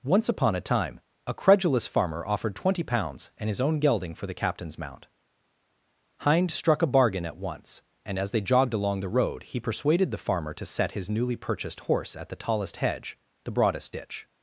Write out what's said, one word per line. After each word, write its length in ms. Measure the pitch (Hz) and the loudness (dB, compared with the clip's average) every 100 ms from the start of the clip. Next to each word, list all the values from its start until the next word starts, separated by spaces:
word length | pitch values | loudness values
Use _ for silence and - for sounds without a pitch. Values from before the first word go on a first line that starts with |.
Once 240 | 127 196 - | 4 2 2
upon 280 | - 123 | 2 2
a 60 | 92 | 2
time 380 | - 117 82 - _ _ - | 0 0 0 -6 _ _ -10
a 60 | |
credulous 520 | - - 196 180 127 | 0 6 6 6 2
farmer 400 | - 123 87 80 | 2 0 0 -2
offered 300 | 95 104 110 | -2 -2 -2
twenty 260 | 98 185 190 | -2 -2 -2
pounds 480 | 170 120 80 69 - _ | -2 -2 -2 -6 -12 _
and 100 | 110 | -4
his 140 | 104 | 0
own 160 | 139 156 | 0 2
gelding 380 | 143 110 85 | 2 2 -2
for 100 | - | -6
the 80 | 95 | -8
Captain's 420 | 92 98 - 82 | -2 -2 -2 -10
mount. 300 | 76 73 65 - _ _ _ _ _ _ _ _ _ _ _ | -8 -10 -10 -20 _ _ _ _ _ _ _ _ _ _ _
Hind 280 | 147 165 180 | 2 4 2
struck 320 | - - 151 | 0 2 2
a 60 | 147 | 4
bargain 360 | 135 120 92 | 4 4 2
at 140 | 85 82 | -4 -4
once, 460 | 95 76 - - _ _ | -8 -6 -8 -10 _ _
and 140 | - 95 | -6 -4
as 140 | 101 | 0
they 100 | 113 | -2
jogged 320 | 101 127 131 | 2 2 4
along 280 | 110 101 98 | 2 0 0
the 140 | 98 | 0
road 280 | 117 92 67 | 0 0 -2
he 160 | - 123 | -8 -6
persuaded 500 | 120 107 143 175 165 | -4 -2 0 2 2
the 160 | 104 | -2
farmer 300 | - 90 78 | -2 -2 -2
to 100 | 78 | -6
set 280 | 101 - 92 | -4 -2 -2
his 140 | 104 92 | -2 -2
newly 280 | 107 123 | -2 -2
purchased 460 | 117 - 104 - - | -4 -4 -4 -4 -8
horse 340 | - 120 - | 0 0 0
at 140 | 78 82 | -6 -8
the 60 | |
tallest 420 | - - 110 95 - | -8 -2 -2 -2 -2
hedge, 420 | 123 71 - - _ _ | -2 -2 -10 -16 _ _
the 80 | - | -4
broadest 420 | 110 107 78 - | 2 2 2 -6
ditch. 380 | - - - - _ | -8 -10 -16 -16 _